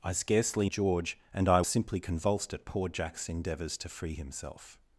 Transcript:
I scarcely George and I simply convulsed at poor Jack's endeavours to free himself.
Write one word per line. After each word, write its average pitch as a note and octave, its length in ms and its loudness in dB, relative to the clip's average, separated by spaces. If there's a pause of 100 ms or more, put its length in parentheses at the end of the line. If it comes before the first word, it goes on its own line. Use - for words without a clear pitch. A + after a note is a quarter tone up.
I F#2 100 -4
scarcely G#2+ 560 2
George F#2 540 0 (140)
and F#2+ 160 4
I F2+ 140 8
simply G#2 360 0
convulsed G2+ 540 -2
at - 100 -10
poor F#2+ 240 -4
Jack's E2 400 -6
endeavours E2 520 -4
to - 100 -10
free E2 240 -8
himself. C#2+ 680 -12 (180)